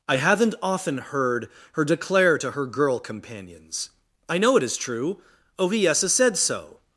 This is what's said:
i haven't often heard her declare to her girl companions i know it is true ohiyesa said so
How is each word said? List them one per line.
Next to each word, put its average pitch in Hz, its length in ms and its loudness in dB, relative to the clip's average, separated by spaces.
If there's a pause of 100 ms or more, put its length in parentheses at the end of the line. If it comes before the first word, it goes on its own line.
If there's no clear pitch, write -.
i 139 100 2
haven't 196 440 2
often 185 360 -4
heard 123 520 -4 (240)
her 156 120 0
declare 170 520 2
to 127 140 -4
her 139 160 -6
girl 127 340 0
companions 90 880 -12 (400)
i 165 80 0
know 240 180 4
it 165 80 6
is 113 140 -4
true 135 420 -4 (380)
ohiyesa 185 520 2
said 240 280 2
so 87 420 -4 (160)